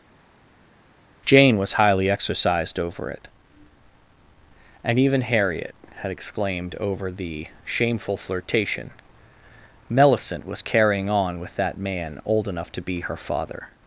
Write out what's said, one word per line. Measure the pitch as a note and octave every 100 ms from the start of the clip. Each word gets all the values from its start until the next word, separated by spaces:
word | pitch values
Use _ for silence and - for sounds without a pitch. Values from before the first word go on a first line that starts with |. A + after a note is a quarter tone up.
| _ - _ _ _ _ - _ _ _ - -
Jane | - C3+ C3+ G#2+
was | G2
highly | - G#2+ F#2+ F#2+
exercised | G2+ - F#2+ F#2+ F2 D#2+ -
over | E2+ - -
it, | - - _ _ - - _ - _ _ _ - - - - - -
and | - A#2+
even | C3+ C3+
Harriet | A#2+ A#2 G2 E2 - - - -
had | G2
exclaimed | F2+ - - G2 F2+ F2+ -
over | G2+ F#2 F#2+
the | F#2 F2 D#2 D#2+ -
"shameful | - - A#2 A#2 - G2
flirtation | - F#2 - A#2 G#2 - - - - - - - - - - - -
Mellicent | A#2+ C#3+ A#2 - D#2+ F2
was | F#2
carrying | - A#2 G#2+ G2 G2
on | G#2 F#2 F2
with | F2 -
that | F#2 -
man | G2 F#2 D#2+ D#2 -
old | A2 G2+
enough | E2+ E2+
to | -
be | F2 F2
her | - E2
father!" | - D#2 D#2 - - _